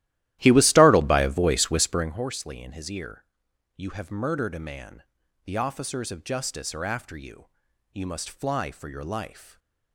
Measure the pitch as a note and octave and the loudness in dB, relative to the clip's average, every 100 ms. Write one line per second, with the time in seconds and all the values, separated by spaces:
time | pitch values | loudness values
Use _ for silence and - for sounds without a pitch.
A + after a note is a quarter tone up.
0 | _ _ _ _ C3 B2+ - - D#3 G2 | _ _ _ _ 8 8 8 8 10 8
1 | D2+ C#2+ C2+ C#2 F2 C2 - E2 - F2 | 6 2 2 2 2 2 0 0 0 -2
2 | D#2+ F#2+ B2+ - D#2+ B1 B1+ D2+ D#2 G2 | -4 -6 -8 -10 -12 -14 -14 -14 -12 -10
3 | C2 G#1+ _ _ _ _ _ - F#2+ F#2+ | -12 -16 _ _ _ _ _ -12 -10 -10
4 | F2+ G#2 B2+ D#3+ G#2+ E2 D#2 C#2 B1 - | -10 -6 -6 -4 -4 -6 -10 -12 -16 -20
5 | _ _ _ _ - G2+ C3 - - C3 | _ _ _ _ -8 -6 -6 -6 -8 -8
6 | A2+ F2 - B2+ - - - D#2 F2+ B2 | -8 -10 -8 -6 -6 -8 -10 -6 -6 -6
7 | - D#2 C2 A1 _ _ _ _ _ G2+ | -10 -16 -16 -20 _ _ _ _ _ -10
8 | F#2 E2 - - C#3 C#3 D#2 - D2+ C#2 | -8 -8 -10 -8 -6 -4 -6 -10 -12 -10
9 | D2+ A2 G2 - - _ _ _ _ | -8 -8 -10 -16 -20 _ _ _ _